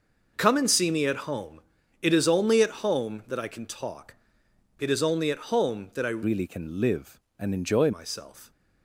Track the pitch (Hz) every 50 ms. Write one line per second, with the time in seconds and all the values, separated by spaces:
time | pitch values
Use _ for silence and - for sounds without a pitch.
0 | _ _ _ _ _ _ _ - - 214 254 294 277 220 - - 180 165 160 156
1 | 143 139 139 - - - 143 113 92 78 78 80 _ _ _ _ _ _ _ _
2 | - 165 165 160 135 165 165 185 208 220 226 226 214 214 - - - 214 175 135
3 | 117 110 107 107 113 - 127 120 113 113 - 120 113 - - - - 113 82 71
4 | - - - _ _ _ _ _ _ _ _ _ _ _ _ _ 143 135 139 120
5 | 156 160 165 165 160 151 143 - - - 233 233 196 131 113 104 98 95 _ 139
6 | 127 120 113 113 110 110 110 98 90 - - 95 82 78 80 95 117 123 98 78
7 | 67 - - _ _ _ _ - 104 101 95 92 90 - 107 117 156 151 104 85
8 | 80 - - - 71 69 - - - - _ _ _ _ _ _